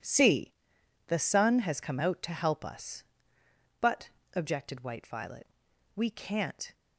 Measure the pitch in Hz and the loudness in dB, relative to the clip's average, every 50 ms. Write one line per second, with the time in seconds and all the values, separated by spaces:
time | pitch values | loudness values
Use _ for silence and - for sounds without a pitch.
0 | - - - - 285 220 147 104 - - _ _ _ _ _ _ _ _ _ _ | -6 0 4 6 8 8 6 4 0 -8 _ _ _ _ _ _ _ _ _ _
1 | _ - 165 160 - - - 196 208 226 240 254 208 180 143 - - - 135 127 | _ -2 -2 -2 0 2 4 4 6 6 4 2 2 0 -4 -4 -4 -6 -4 0
2 | 147 180 180 - - - 170 - - 160 151 - - 87 - - - - - - | 0 0 0 -2 -6 -10 -8 -2 0 0 0 -2 -6 -12 -12 -12 -14 -14 -14 -16
3 | - _ _ _ _ _ _ _ _ _ _ _ _ _ _ _ - 233 226 - | -18 _ _ _ _ _ _ _ _ _ _ _ _ _ _ _ 0 0 0 0
4 | - - _ _ _ _ - 185 160 - 156 143 - - 135 127 123 127 117 - | -10 -20 _ _ _ _ -4 -4 -2 -2 -4 -4 -4 -10 -12 -10 -8 -8 -8 -8
5 | - - - 113 - 90 - 117 - _ _ _ _ _ _ _ _ _ _ 202 | -10 -10 -8 -8 -8 -8 -10 -14 -16 _ _ _ _ _ _ _ _ _ _ -4
6 | 233 226 _ - - - 202 214 185 135 - - - - _ _ _ _ _ | -4 -4 _ -10 -8 -6 -4 -4 -4 -4 -6 -10 -14 -14 _ _ _ _ _